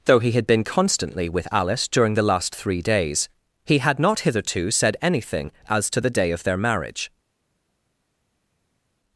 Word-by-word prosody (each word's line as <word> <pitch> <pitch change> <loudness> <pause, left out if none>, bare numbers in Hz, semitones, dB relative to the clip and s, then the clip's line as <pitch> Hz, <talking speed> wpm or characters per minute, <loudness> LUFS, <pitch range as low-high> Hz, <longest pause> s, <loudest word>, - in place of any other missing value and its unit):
Though - - +7
he 120 +1 0
had 120 -2 0
been 115 -2 +4
constantly 110 - 0
with 90 0 -4
Alice - - 0
during 110 -3 +2
the 105 -1 +1
last 90 -2 0
three 90 -3 -4
days, 85 -9 +1 0.4
he 150 - +4
had 145 0 +1
not 210 +7 +3
hitherto 105 -2 -1
said - - +3
anything - - -2 0.2
as 110 0 +1
to 125 - 0
the 125 +1 0
day 95 -8 0
of 85 +1 -6
their 95 -1 0
marriage. 115 0 -3
110 Hz, 165 wpm, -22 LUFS, 95-125 Hz, 0.4 s, Though